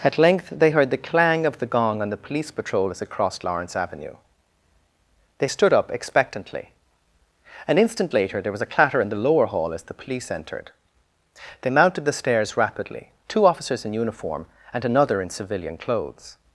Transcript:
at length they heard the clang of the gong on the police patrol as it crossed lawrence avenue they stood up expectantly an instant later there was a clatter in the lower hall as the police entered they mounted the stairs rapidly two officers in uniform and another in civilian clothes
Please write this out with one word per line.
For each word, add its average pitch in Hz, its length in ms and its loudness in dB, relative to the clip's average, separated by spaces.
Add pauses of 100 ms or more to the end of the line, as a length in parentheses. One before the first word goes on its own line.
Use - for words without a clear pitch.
at 139 140 2
length 175 340 4
they 156 200 4
heard 147 180 4
the - 200 -4
clang 165 360 2
of 143 140 -2
the 123 80 -4
gong 113 340 0
on 104 80 -2
the 101 80 -4
police 151 320 -6
patrol 98 400 -2
as 90 140 -8
it 101 60 -10
crossed - 360 -4
lawrence 90 320 -6
avenue 80 380 -6 (1300)
they 135 100 2
stood 180 260 4
up 107 180 4
expectantly - 800 -2 (960)
an 156 120 4
instant 214 340 2
later 101 300 0
there 101 100 -4
was 104 100 -8
a 113 100 -6
clatter 143 300 2
in 101 60 0
the 107 180 -4
lower 147 200 4
hall 85 280 -4
as 82 100 -10
the - 100 -14
police 127 380 -10
entered - 400 -10 (920)
they 127 80 -2
mounted 165 360 4
the 143 80 0
stairs 113 440 0
rapidly - 520 -4 (180)
two 214 180 2
officers 151 400 2
in 107 80 -6
uniform 101 520 -6 (260)
and 120 140 -6
another 120 340 2
in 90 100 -6
civilian 87 480 -8
clothes 92 600 -6 (160)